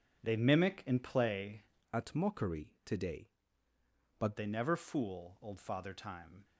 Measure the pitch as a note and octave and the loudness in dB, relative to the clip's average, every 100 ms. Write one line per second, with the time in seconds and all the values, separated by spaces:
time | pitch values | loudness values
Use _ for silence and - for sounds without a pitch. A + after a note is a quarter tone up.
0 | _ _ A2+ A2 B2 D3+ F#3 F#3+ - B2 | _ _ -2 4 8 8 6 2 0 0
1 | - C3 A#2 G2 G2+ G#2+ _ _ _ A#2 | 2 2 2 0 -6 -10 _ _ _ -4
2 | - C#3+ G3+ G#3 G2+ D#2 D2+ _ - G2 | -2 -2 -2 0 -2 -2 -8 _ -6 -2
3 | F2+ D#2 - _ _ _ _ _ _ _ | -2 -6 -12 _ _ _ _ _ _ _
4 | _ _ G#2+ G#2+ G#2 A2 B2 E3+ - D#3 | _ _ -2 0 -2 0 0 0 0 -2
5 | G#2+ F2+ F2 F#2+ A2 G2 - F#2+ F#2+ F#2 | -2 -4 -12 -14 -12 -10 -4 -4 -4 -8
6 | G#2+ F2 D#2+ F#2+ - | -8 -10 -12 -20 -20